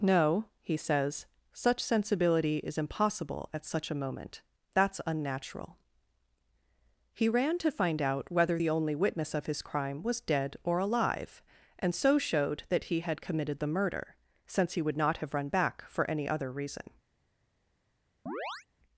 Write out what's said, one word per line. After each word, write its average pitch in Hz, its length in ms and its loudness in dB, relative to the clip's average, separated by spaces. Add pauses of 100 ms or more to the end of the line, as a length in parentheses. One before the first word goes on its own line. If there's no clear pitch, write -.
'No,' 185 420 6 (140)
he 160 180 -2
says, 143 500 0 (260)
'such 247 260 2
sensibility 170 760 2
is - 220 -4
impossible 156 720 -2
at 156 120 -8
such - 260 -4
a 143 100 -2
moment, - 400 -8 (320)
that's 196 320 2
unnatural; 151 720 -4 (1400)
he 226 160 2
ran 269 300 2
to 320 120 2
find 165 300 0
out 135 300 0
whether 170 280 2
the 165 140 0
only 156 240 2
witness 160 400 0
of 151 140 -2
his 151 120 -4
crime 143 440 -4
was 226 160 -2
dead 139 440 0
or 175 140 0
alive, 202 640 -2 (380)
and 180 160 0
so 277 240 4
showed 151 480 0
that - 160 2
he 165 160 0
had 165 220 -4
committed 147 360 -2
the 151 80 -2
murder, 165 500 -2 (300)
since - 280 0
he 170 80 0
would 151 160 0
not 156 200 2
have 143 160 -6
run 143 140 -2
back 160 420 0
for - 180 0
any 151 200 -2
other 139 240 -2
reason. 143 400 -8 (2000)